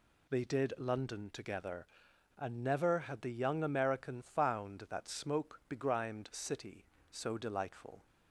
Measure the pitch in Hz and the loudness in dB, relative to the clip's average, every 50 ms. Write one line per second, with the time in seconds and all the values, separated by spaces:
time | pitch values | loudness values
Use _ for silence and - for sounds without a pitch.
0 | _ _ _ _ _ _ 135 123 120 - 139 135 135 123 - - 135 123 123 127 | _ _ _ _ _ _ 0 0 2 2 4 4 4 2 2 -2 2 2 2 2
1 | 131 120 113 104 104 98 - - 101 - 101 95 90 95 87 87 90 _ - - | 2 -2 -4 -6 -6 -8 -8 -8 -4 -4 -4 -2 -2 -4 -6 -6 -8 _ -20 -20
2 | - - _ _ _ _ _ - 143 123 120 120 120 131 139 139 170 175 170 170 | -20 -20 _ _ _ _ _ -6 -6 -6 -4 -2 0 2 2 4 4 4 4 4
3 | 139 - 143 113 - 127 120 113 127 131 151 160 160 151 143 135 135 135 135 131 | 0 -4 -8 -4 -4 -6 -2 2 2 2 2 2 2 2 4 4 4 4 4 2
4 | - - 127 123 - - - - 147 131 117 107 101 101 101 92 104 - - - | -2 -8 -8 -8 -10 -2 2 4 4 4 4 0 -2 -6 -8 -10 -8 -4 -4 -6
5 | - - - - - 147 147 151 151 - - - _ _ 143 113 127 135 123 117 | -4 -6 -10 -6 -2 0 0 0 0 -2 -12 -20 _ _ -8 -2 2 2 4 4
6 | 113 113 107 107 104 - - - - - 147 - - 104 85 90 - _ _ - | 2 -2 -4 -6 -10 -10 -8 -8 -2 -4 -4 -4 -4 -14 -14 -14 -20 _ _ -20
7 | - _ - - - 120 113 113 117 113 101 95 95 92 - - - - 104 101 | -20 _ -12 -4 -2 -2 -2 0 -2 -2 0 0 0 -2 -4 -12 -14 -14 -14 -16
8 | - _ _ _ _ _ | -20 _ _ _ _ _